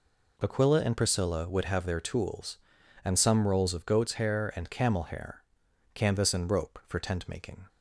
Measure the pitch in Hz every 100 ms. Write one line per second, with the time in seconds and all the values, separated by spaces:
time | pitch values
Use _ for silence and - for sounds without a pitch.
0 | _ _ _ _ 104 - 135 156 160 117
1 | 113 - 90 82 85 92 87 95 90 85
2 | - 123 98 - - - _ _ _ -
3 | 98 92 117 110 104 95 92 87 - 110
4 | 117 - 110 107 104 - 85 - 123 92
5 | 78 82 76 - _ _ _ _ _ -
6 | 107 98 101 92 87 98 - - _ 87
7 | - 90 - 82 - - 95 _